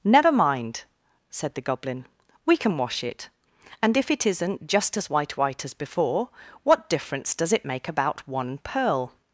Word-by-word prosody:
"Never 285 +10 +8
mind," 135 - +1 0.4
said - - -5
the - - -7
goblin, 130 -1 -5 0.4
"we 340 +1 +6
can 225 - +1
wash 125 -3 -2
it, 120 - -8 0.5
and 220 +2 +5
if 270 +2 +2
it 295 -6 +2
isn't 185 -3 -1
just 205 +6 +2
as 195 -7 -4
white 150 -1 0
white 140 -1 0
as 135 -1 -9
before, 170 - -1 0.3
what 320 +3 +5
difference 140 -4 -2
does 165 +5 0
it 225 - +2
make 130 -1 -5
about 150 -3 -2
one 130 0 -5
pearl?" 205 - 0
155 Hz, 175 wpm, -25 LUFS, -, 0.5 s, Never